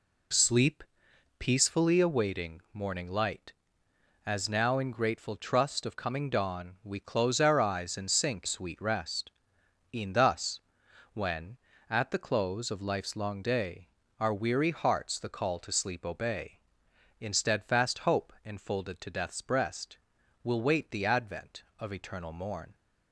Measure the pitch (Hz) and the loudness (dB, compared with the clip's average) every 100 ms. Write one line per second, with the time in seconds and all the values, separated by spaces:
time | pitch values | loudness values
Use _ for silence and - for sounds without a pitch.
0 | _ _ _ - - 117 139 _ - _ | _ _ _ 2 6 6 4 _ -20 _
1 | _ _ _ _ - - - 165 165 175 | _ _ _ _ 0 2 4 4 4 4
2 | 175 139 101 92 85 82 _ 104 101 90 | 4 2 0 -2 -6 -10 _ -6 -4 -4
3 | 87 98 107 - - _ _ _ _ _ | -4 0 0 -2 -14 _ _ _ _ _
4 | _ _ - 104 95 107 120 135 131 113 | _ _ -4 -4 0 2 2 2 -2 0
5 | 113 113 - 104 - 123 139 - 113 - | -2 0 -6 -8 2 2 2 -2 -6 -6
6 | 123 131 143 120 95 90 90 95 107 98 | -4 -4 0 0 0 -4 -10 -14 -8 -8
7 | - 117 123 117 151 151 107 90 90 - | -2 2 2 4 6 6 4 0 -4 -6
8 | 95 - 156 104 - - 90 92 104 107 | 0 0 0 -2 -6 -6 -6 -4 -2 -2
9 | 78 - - _ _ _ _ _ _ 120 | -2 -8 -8 _ _ _ _ _ _ -6
10 | 98 98 131 - - - _ _ _ - | 0 4 4 4 -6 -8 _ _ _ -20
11 | - 110 95 82 85 123 _ _ _ 113 | -14 -4 -2 -2 -8 -16 _ _ _ 0
12 | 135 180 - 120 95 98 120 98 98 98 | 0 -4 0 2 2 -2 -6 -4 -2 -2
13 | - 107 104 101 101 123 92 98 - _ | -4 -4 -4 -4 -2 0 -2 -8 -18 _
14 | _ _ 110 104 113 127 160 160 131 90 | _ _ 0 2 2 2 2 2 2 2
15 | - - - - 101 87 - - 98 87 | -2 -8 -8 -4 -2 -2 -2 -2 -2 -4
16 | 87 85 117 98 80 _ _ _ _ _ | -6 -2 -2 -4 -8 _ _ _ _ _
17 | _ _ 107 - - 107 - 120 123 - | _ _ -2 0 2 0 2 2 2 0
18 | - 147 - - 110 101 - 98 95 87 | 2 2 0 -18 -14 -12 -4 -4 -4 -10
19 | - 87 87 - - 131 95 - - - | -8 -4 -4 -6 -2 0 0 -6 -14 -16
20 | _ _ _ _ 120 117 123 156 - 107 | _ _ _ _ -2 0 2 0 0 -2
21 | 98 123 110 82 - - _ _ 107 95 | 2 2 0 -12 -12 -20 _ _ -8 -8
22 | - 92 85 82 98 90 - - _ _ | -8 -8 -8 -8 -6 -8 -10 -20 _ _
23 | _ | _